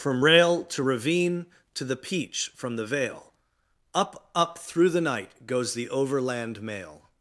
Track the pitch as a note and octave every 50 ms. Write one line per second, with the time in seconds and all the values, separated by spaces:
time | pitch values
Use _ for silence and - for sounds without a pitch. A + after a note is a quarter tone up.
0 | - C#3+ C3 B2 C3+ D#3 E3 E3+ F3 E3+ F3 E3+ - - - - C3 C3+ C3 A#2
1 | A2 D3+ E3+ F3 F3 F3 F3 F3 E3+ - - - _ _ _ - C#3+ B2+ C3 -
2 | - - F#3+ F3 C3 - - - - - _ - - B2 A#2+ A2+ A2 G#2+ C3+ C#3+
3 | B2+ G#2+ F2+ - - - _ _ _ _ _ _ _ _ _ _ _ _ - -
4 | - - - - _ _ - E3+ E3+ E3+ - - - - - E3+ F3 F#3 D#3+ F3
5 | E3 D3 B2+ A2 F#2+ - - _ B2+ A2+ B2+ B2 B2 A2+ - A#2+ B2 A#2 B2 C3+
6 | C#3 C3 C#3 C#3 B2+ B2+ B2 A#2+ A#2 A2+ A2 G2 G#2+ A2 G#2 G2 F2+ D#2 D2+ E2
7 | _ _ _ _